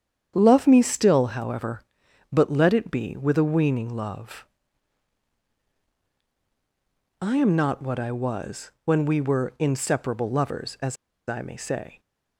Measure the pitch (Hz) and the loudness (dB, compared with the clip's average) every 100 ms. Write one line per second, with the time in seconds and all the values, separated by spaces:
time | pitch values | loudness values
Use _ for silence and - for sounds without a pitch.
0 | _ _ _ 185 220 269 277 254 233 - | _ _ _ 4 6 6 8 6 6 2
1 | 208 147 123 113 117 117 113 117 _ _ | 4 4 2 -4 -8 -6 -8 -10 _ _
2 | _ _ _ 139 143 147 165 220 175 127 | _ _ _ 2 2 4 4 2 -2 -6
3 | 110 - 139 147 156 160 151 123 117 117 | -6 -4 0 2 2 2 0 0 -4 -6
4 | 107 104 113 - _ _ _ _ _ _ | -8 -8 -14 -20 _ _ _ _ _ _
5 | _ _ _ _ _ _ _ _ _ _ | _ _ _ _ _ _ _ _ _ _
6 | _ _ _ _ _ _ _ _ _ _ | _ _ _ _ _ _ _ _ _ _
7 | _ _ 190 269 254 165 147 - 131 123 | _ _ -2 0 2 2 0 -4 -6 -6
8 | 120 123 127 107 - 113 - _ - 156 | -6 -4 -4 -6 -10 -14 -18 _ -2 0
9 | 147 151 135 135 127 _ 147 131 - 147 | 0 -2 0 -2 -4 _ -2 -2 -2 -4
10 | - 113 113 131 139 - - - 131 - | -2 -6 -4 -2 -4 -6 -12 -8 -8 -8
11 | _ _ - 120 - - - 127 - - | _ _ -10 -8 -10 -14 -8 -8 -8 -20
12 | _ _ _ | _ _ _